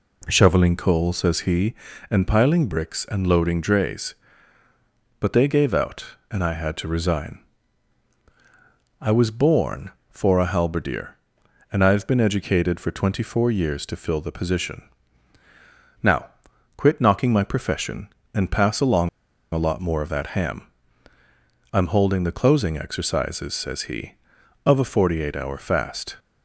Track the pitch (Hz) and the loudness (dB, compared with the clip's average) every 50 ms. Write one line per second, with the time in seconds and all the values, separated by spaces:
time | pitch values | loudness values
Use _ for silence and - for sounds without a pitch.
0 | _ _ _ _ - - - - 107 90 82 92 90 87 87 - - 95 85 82 | _ _ _ _ -8 -4 2 6 6 6 8 6 6 4 4 2 2 2 2 2
1 | 85 87 87 - - 87 82 - - 98 87 87 95 113 - - - - - - | 2 0 -2 0 0 0 0 0 -2 0 0 0 0 -2 -4 -8 -20 -20 -20 -20
2 | - - 110 98 92 - 107 107 120 143 165 175 151 101 82 80 80 - - - | -8 0 0 0 2 4 4 4 4 4 4 2 0 0 -2 -6 -6 -6 -8 -12
3 | - - 110 98 95 90 90 85 82 85 85 85 80 107 104 101 90 60 52 - | -8 -6 -4 -2 2 4 4 4 4 2 0 0 0 2 2 2 2 -2 -6 -10
4 | - - - _ _ _ _ _ _ _ _ _ _ _ _ _ _ _ _ _ | -12 -14 -14 _ _ _ _ _ _ _ _ _ _ _ _ _ _ _ _ _
5 | _ _ _ _ - 98 - 120 135 143 143 147 147 127 101 76 - - - - | _ _ _ _ -4 2 4 4 2 4 2 2 2 2 2 0 0 -2 -6 -16
6 | - - - _ _ _ - 95 90 82 80 80 82 78 80 - - 82 82 82 | -18 -20 -20 _ _ _ -4 -2 -2 -2 -2 -4 -6 -6 -6 -6 -6 -4 -4 -2
7 | 82 90 82 73 78 - - - _ _ _ _ _ _ _ _ _ _ _ _ | 0 0 -2 -2 -4 -10 -14 -18 _ _ _ _ _ _ _ _ _ _ _ _
8 | _ _ _ _ _ _ _ _ _ _ _ _ _ _ _ _ _ _ _ _ | _ _ _ _ _ _ _ _ _ _ _ _ _ _ _ _ _ _ _ _
9 | 143 113 110 120 120 113 110 117 139 160 165 123 78 58 50 - - 95 _ _ | -2 2 4 4 4 2 2 2 2 4 4 4 2 -2 -6 -10 -12 -16 _ _
10 | _ _ _ - - 101 92 90 90 85 92 90 85 82 82 82 - - 62 52 | _ _ _ 0 2 4 4 4 2 2 0 0 0 0 -2 -4 -4 -4 -6 -6
11 | 50 - _ _ _ _ _ _ _ _ _ _ _ _ - 98 95 95 101 104 | -8 -12 _ _ _ _ _ _ _ _ _ _ _ _ 0 4 4 4 4 2
12 | - - 131 123 113 104 101 101 - - 101 90 85 90 87 - - 87 - - | 2 0 2 2 2 2 2 -2 0 2 2 2 2 2 -2 -2 -4 -6 -4 0
13 | - 95 - - 117 - - 117 120 120 113 98 82 76 71 71 - - 87 - | -2 -2 0 -2 -8 -4 -2 0 0 2 0 0 0 -2 -2 -6 -6 -10 -10 -8
14 | - - 82 78 76 82 - - 90 87 92 87 - 76 - - - _ _ _ | -4 -2 -2 -2 -4 -6 -8 -6 -2 -2 -2 -2 -2 -6 -10 -14 -18 _ _ _
15 | _ _ _ _ _ _ _ _ _ _ _ _ - _ _ _ _ _ _ _ | _ _ _ _ _ _ _ _ _ _ _ _ -20 _ _ _ _ _ _ _
16 | - 104 82 - - - _ _ _ - _ _ _ _ _ - - 143 156 - | 0 2 2 2 -2 -10 _ _ _ -20 _ _ _ _ _ 2 2 2 2 4
17 | 123 107 98 - - 123 113 104 98 - - 127 - - 78 - - - 55 - | 2 2 2 2 0 2 2 2 0 0 -4 -4 -2 -2 -4 -4 -4 -8 -8 -10
18 | 98 - _ _ _ _ - 110 95 87 - - 101 104 107 - 143 131 110 87 | -14 -16 _ _ _ _ -2 -2 0 0 2 2 2 0 2 0 0 2 2 2
19 | 87 85 _ _ _ _ _ _ _ _ 82 80 80 80 - - 90 87 80 76 | 2 0 _ _ _ _ _ _ _ _ -4 0 0 0 -2 -2 -4 -2 -2 -2
20 | 76 80 80 71 - - - 104 87 67 52 - - _ _ _ _ _ _ _ | -2 -4 -4 -6 -6 -4 -4 -4 -4 -4 -6 -10 -14 _ _ _ _ _ _ _
21 | _ - _ _ _ _ _ _ _ _ _ _ _ _ - 101 92 82 - 104 | _ -20 _ _ _ _ _ _ _ _ _ _ _ _ 0 0 0 2 2 2
22 | 98 98 98 92 90 85 82 - - 127 151 143 110 82 78 73 - - - - | 2 2 0 0 -2 -4 -4 2 2 2 4 4 0 -2 -4 -6 -8 -8 -8 -6
23 | 82 - - 76 64 76 78 - 80 71 - - - 69 65 - - - 64 55 | -6 -2 -2 -2 -2 -4 -6 -10 -10 -10 -10 -8 -8 -8 -8 -8 -8 -10 -10 -10
24 | - - _ _ _ _ _ _ _ _ _ _ _ - 139 131 131 - - 113 | -10 -12 _ _ _ _ _ _ _ _ _ _ _ 0 0 0 0 -2 0 0
25 | 95 87 85 80 76 73 69 71 65 67 69 67 - - 92 76 57 - - - | 0 0 0 -2 -6 -6 -8 -8 -8 -8 -10 -12 -6 -4 -4 -4 -4 -6 -12 -14
26 | - - - - _ _ _ _ | -14 -14 -18 -20 _ _ _ _